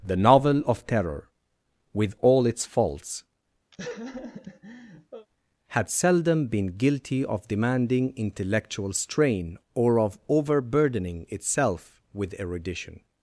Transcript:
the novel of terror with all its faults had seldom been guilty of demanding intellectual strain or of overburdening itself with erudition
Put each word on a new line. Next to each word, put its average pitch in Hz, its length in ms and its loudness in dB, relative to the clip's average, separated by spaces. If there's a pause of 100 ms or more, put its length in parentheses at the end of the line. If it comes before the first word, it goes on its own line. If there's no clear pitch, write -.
the 92 120 -2
novel 135 500 6
of - 220 -2
terror 87 420 -2 (640)
with 101 280 0
all 127 260 6
its - 180 -2
faults - 580 -4 (2500)
had - 220 -2
seldom 165 560 2
been 98 320 -2
guilty 135 440 0
of - 240 -6
demanding 127 680 0
intellectual 101 800 -4
strain 95 640 -2 (160)
or 117 240 4
of 107 200 0 (120)
overburdening 135 1000 0
itself - 720 -2 (100)
with 101 280 -4
erudition 90 640 -8 (220)